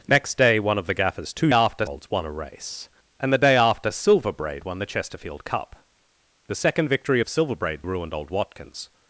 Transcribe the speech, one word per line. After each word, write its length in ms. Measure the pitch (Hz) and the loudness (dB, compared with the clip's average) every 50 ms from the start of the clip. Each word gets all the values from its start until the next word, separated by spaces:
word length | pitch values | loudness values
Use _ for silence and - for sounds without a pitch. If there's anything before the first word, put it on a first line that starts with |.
| _ | _
Next 300 | - 143 143 - - - | 4 2 2 2 0 2
day 220 | - 131 120 110 110 | 4 6 6 6 4
one 180 | 101 104 104 | 2 2 0
of 100 | 101 87 | 0 0
the 60 | 90 95 | -2 -2
Gaffer's 400 | 92 95 92 - - 82 - - | 0 0 0 0 -2 -12 -10 -4
two 160 | - 160 156 | 0 2 4
after 340 | 127 117 117 107 - - 110 | 4 4 4 2 0 -2 -6
olds 260 | 82 69 69 - _ | -6 -6 -12 -8 _
won 140 | 107 95 82 | -4 -4 -2
a 60 | 78 | -4
race, 580 | 76 78 78 67 - - - - - - - _ _ _ _ _ _ _ | -8 -8 -10 -10 -12 -16 -16 -14 -14 -16 -18 _ _ _ _ _ _ _
and 140 | - 135 | 0 0
the 60 | 135 131 | 2 4
day 180 | 143 139 131 | 6 6 6
after 340 | 123 117 117 107 - - 110 | 6 6 4 2 0 -2 -4
Silver 420 | 98 - - 208 208 180 123 104 | -4 0 4 4 4 4 4 -2
Braid 320 | 76 - 80 76 71 71 - | -4 -4 -6 -6 -6 -8 -8
won 140 | 92 90 95 | -8 -6 -6
the 80 | 101 | -6
Chesterfield 580 | - - 110 - - - 90 - 85 73 - - | -4 -4 -6 -6 -6 -12 -12 -12 -12 -12 -12 -8
Cup. 320 | - 120 - - _ - - _ _ _ _ _ _ _ _ _ _ _ _ _ | -4 -4 -4 -6 _ -18 -20 _ _ _ _ _ _ _ _ _ _ _ _ _
The 80 | - 101 | -10 -8
second 340 | - - 165 - - 160 139 | -2 -2 0 0 0 0 0
victory 320 | 135 131 - - 135 120 | 0 -2 0 0 0 0
of 80 | 113 | 0
Silver 280 | - - 156 160 143 120 | 0 0 -2 -2 -2 -2
Braid 260 | 78 87 82 80 76 | -4 -4 -6 -6 -6
ruined 320 | - 90 92 90 85 80 | -6 -6 -4 -4 -4 -6
old 180 | 80 76 76 73 | -6 -8 -8 -4
Watkins. 600 | 87 98 98 _ - - 82 - - - - _ _ _ _ | -4 -4 -4 _ -8 -20 -20 -16 -16 -16 -18 _ _ _ _